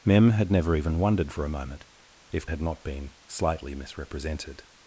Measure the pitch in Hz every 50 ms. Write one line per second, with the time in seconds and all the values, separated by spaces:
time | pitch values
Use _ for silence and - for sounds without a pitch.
0 | _ 104 98 104 110 117 113 107 107 87 98 92 80 82 82 76 73 82 80 82
1 | 95 104 107 90 82 73 - 82 73 73 76 69 67 65 69 - - _ - -
2 | - _ - - - _ - 80 - - 80 73 80 82 78 - - 76 69 67
3 | 71 69 - - _ - - - - 80 82 - - 71 69 69 69 - - -
4 | 71 - - 73 69 78 78 76 - - - - - - - - -